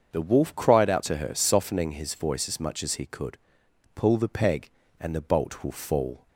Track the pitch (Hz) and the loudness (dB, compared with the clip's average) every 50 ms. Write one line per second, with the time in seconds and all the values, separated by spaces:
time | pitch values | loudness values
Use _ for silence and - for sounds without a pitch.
0 | _ _ - 85 80 85 113 135 160 - - - - - 120 113 107 98 95 76 | _ _ -6 -6 0 4 4 4 4 2 -4 0 4 6 6 6 6 4 0 -2
1 | - - 82 73 76 - - - - - 107 101 - - 101 90 82 78 76 71 | -2 -4 -4 -4 -4 -6 -4 -2 0 4 4 2 2 2 -2 -2 -2 -2 -4 -8
2 | 78 78 - - - 78 69 65 - - - - 87 73 - - 78 71 - - | -10 -10 -8 -4 -2 -2 -2 -2 -4 -8 -6 -6 -6 -6 -6 -6 -6 -6 -6 -6
3 | 69 - - - 76 62 - _ _ _ _ _ _ _ _ _ _ _ _ - | -8 -10 -8 -8 -8 -8 -8 _ _ _ _ _ _ _ _ _ _ _ _ 2
4 | - 107 117 110 113 110 _ - 117 98 78 71 - _ _ _ _ _ _ _ | 4 4 4 4 0 -4 _ 0 2 2 0 0 -6 _ _ _ _ _ _ _
5 | - 82 80 78 73 _ 87 80 64 - - - - 69 - - - - 78 71 | -8 -6 -4 -6 0 _ 2 2 2 -2 -8 -10 -10 -10 -10 -10 -4 -2 -2 -2
6 | 65 64 65 - _ _ _ | -2 -4 -8 -14 _ _ _